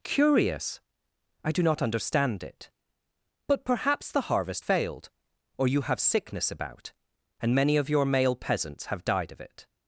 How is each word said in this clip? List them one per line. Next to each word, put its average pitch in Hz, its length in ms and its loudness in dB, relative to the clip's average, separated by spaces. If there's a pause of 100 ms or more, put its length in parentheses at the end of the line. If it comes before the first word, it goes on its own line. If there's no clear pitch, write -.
"Curious! 233 760 2 (640)
I 156 80 0
do 170 120 2
not 160 180 2
understand 117 640 0
it. - 260 -14 (800)
But 277 180 0
perhaps 269 460 -2
the 277 160 -2
harvest 95 380 -2
failed, 101 520 -2 (460)
or 131 120 2
you 139 140 2
have - 180 -2
sickness - 500 -2
about, 71 420 -10 (480)
and 120 140 2
many 143 220 2
of 143 120 0
your 147 160 2
male 131 320 2
peasants 80 500 -4
have 92 180 -6
died 92 280 -2
of 67 80 -16
it?" - 260 -16 (220)